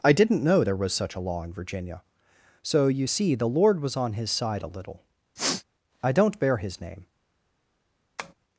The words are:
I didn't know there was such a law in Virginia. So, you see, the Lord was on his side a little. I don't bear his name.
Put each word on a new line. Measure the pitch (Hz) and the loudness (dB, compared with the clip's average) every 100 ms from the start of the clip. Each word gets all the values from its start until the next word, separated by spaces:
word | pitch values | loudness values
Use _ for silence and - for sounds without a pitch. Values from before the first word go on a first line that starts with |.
I | 143 | 6
didn't | 147 226 214 | 6 4 4
know | 143 185 | 4 4
there | 101 | 2
was | 95 95 | 0 -2
such | - 98 | -2 -4
a | 95 | -6
law | 92 87 | -6 -6
in | 85 | -8
Virginia. | 85 87 95 90 82 _ _ _ _ _ _ | -10 -8 -8 -8 -12 _ _ _ _ _ _
So, | - 151 139 | 0 2 2
you | 135 135 | 2 -2
see, | - 202 | 0 0
the | 123 117 | 2 0
Lord | 139 214 185 | 4 4 4
was | 143 135 | -2 -2
on | 123 | -4
his | 104 107 | -4 -4
side | - 117 104 | -4 -4 -4
a | 80 | -6
little. | 95 - 80 _ _ _ - - - _ _ _ _ | -10 -14 -16 _ _ _ -6 -4 -4 _ _ _ _
I | 131 | 0
don't | 131 214 208 | 4 2 2
bear | 135 120 | 0 0
his | 95 - | -4 -8
name. | 87 87 - _ _ _ _ _ _ _ _ _ _ - - _ _ | -14 -14 -20 _ _ _ _ _ _ _ _ _ _ -16 -16 _ _